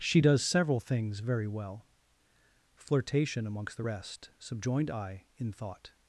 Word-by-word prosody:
"She 170 - +7
does 145 -5 +8
several 155 -9 +4
things 110 -5 -2
very 115 -1 -1
well." 105 -1 -8 0.9
("Flirtation 140 -3 0
amongst 105 0 -7
the 115 - -7
rest," 110 -4 -7
subjoined 125 +6 -2
I, 95 -4 -7
in 115 -4 -5
thought.) - - -12
115 Hz, 140 wpm, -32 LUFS, 105-135 Hz, 0.9 s, does